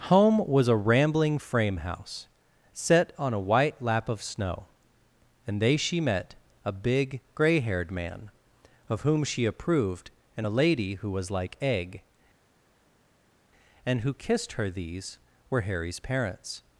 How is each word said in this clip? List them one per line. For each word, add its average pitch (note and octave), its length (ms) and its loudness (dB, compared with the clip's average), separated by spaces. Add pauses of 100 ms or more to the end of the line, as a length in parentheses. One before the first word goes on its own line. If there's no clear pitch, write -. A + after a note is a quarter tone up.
Home G#3+ 420 6
was C3+ 200 6
a A#2+ 80 6
rambling D3 640 4
frame G#2+ 400 0
house F2 500 -10 (460)
set - 440 2
on C3+ 160 -2
a G#2 60 -2
white A#2 420 2
lap A2+ 280 0
of G#2+ 140 -6
snow, - 420 -6 (800)
and G#2 160 -2
they B2+ 160 4
she E3+ 240 -2
met G#2+ 340 -2 (300)
a G2+ 60 -2
big, B2+ 500 -2 (140)
gray D#3 240 4
haired F#2 340 -2
man F#2 400 -8 (580)
of A2 120 -2
whom D3+ 220 2
she B2 220 -2
approved, B2 680 -2 (240)
and - 120 -4
a G#2+ 40 -2
lady A#2+ 460 0
who G2+ 160 -6
was F#2+ 200 -4
like F#2 300 -4
egg, F#2+ 400 -4 (1800)
and B2+ 180 0
who C3 120 -2
kissed - 400 -4
her G2+ 160 -2
these F2+ 480 -8 (320)
were B2+ 120 0
Harry's F2 380 -4
parents. - 600 -6 (180)